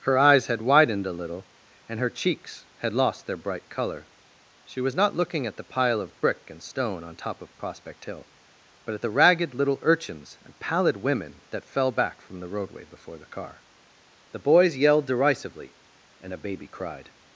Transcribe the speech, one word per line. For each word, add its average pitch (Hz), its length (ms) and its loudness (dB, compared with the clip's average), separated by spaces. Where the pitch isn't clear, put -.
Her 131 160 2
eyes 139 300 6
had 113 160 -4
widened 123 420 4
a 92 80 -4
little, 87 320 -8
and 113 120 -6
her 120 100 0
cheeks - 560 -6
had 110 160 -4
lost 120 340 0
their 98 100 -4
bright 92 320 -8
color. 87 380 -6
She - 160 -8
was 127 140 -2
not 196 200 0
looking 160 300 -2
at 107 120 -6
the 101 60 -12
pile 120 380 0
of - 180 -10
brick - 300 0
and 82 120 -16
stone 104 420 -4
on 85 120 -12
top 101 240 -8
of - 180 -16
Prospect - 480 -10
Hill, 87 200 -10
but 107 120 -4
at 104 80 -6
the 113 80 -2
ragged 160 420 4
little 135 300 0
urchins 92 600 -2
and - 140 -20
pallid 165 400 0
women 98 440 -2
that 104 180 -8
fell 131 220 0
back 110 280 -2
from 92 200 -14
the 90 80 -10
roadway 95 360 -8
before 82 360 -16
the 78 80 -20
car. - 340 -12
The 110 80 -8
boys 165 360 6
yelled 147 300 4
derisively, 123 680 -2
and 95 140 -10
a 90 40 -8
baby 95 300 -8
cried. 78 440 -10